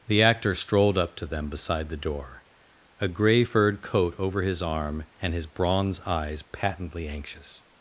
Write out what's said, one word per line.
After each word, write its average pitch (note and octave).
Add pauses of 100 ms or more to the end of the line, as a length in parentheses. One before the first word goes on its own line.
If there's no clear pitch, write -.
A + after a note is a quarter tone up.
The G#2+
actor A2
strolled G2+
up F2
to -
them D2+
beside D#2
the D#2
door, C#2 (560)
a G2+
grey G#2+
furred G#2
coat F2+
over G2
his F2+
arm D#2 (160)
and F2
his E2
bronze F#2+
eyes D#2
patently E2+
anxious. - (180)